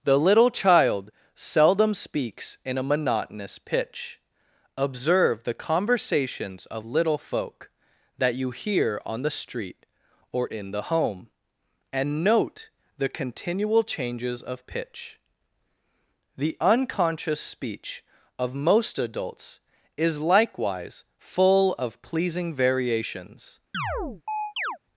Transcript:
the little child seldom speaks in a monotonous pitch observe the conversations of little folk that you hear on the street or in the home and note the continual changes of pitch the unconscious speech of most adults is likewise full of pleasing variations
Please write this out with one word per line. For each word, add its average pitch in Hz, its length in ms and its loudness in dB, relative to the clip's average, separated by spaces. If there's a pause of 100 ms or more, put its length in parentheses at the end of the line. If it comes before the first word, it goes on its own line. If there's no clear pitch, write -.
the 139 160 4
little 214 300 6
child 131 640 4 (240)
seldom 190 580 4
speaks - 720 -4
in 131 140 -2
a 131 40 -4
monotonous 123 760 -2
pitch - 600 -6 (560)
observe 139 680 2
the 120 100 -2
conversations 160 1120 -2
of 110 200 -8
little 151 340 0
folk - 520 -6 (460)
that 127 200 0
you 131 160 -2
hear 135 520 0
on 113 180 -6
the 151 80 0
street - 560 -6 (440)
or 123 160 0
in 101 240 -8
the 101 120 -2
home 120 480 -2 (600)
and 147 300 0
note 196 460 2 (280)
the 135 120 0
continual 202 760 0
changes 123 580 -4
of - 280 -10
pitch - 520 -10 (1160)
the 151 240 -2
unconscious 170 800 2
speech - 640 -6 (340)
of 127 160 -2
most 165 460 2
adults 104 640 -6 (340)
is 156 260 0
likewise 120 840 0 (120)
full 190 580 4
of 120 280 -4
pleasing 170 500 -2
variations 120 1040 -2 (1400)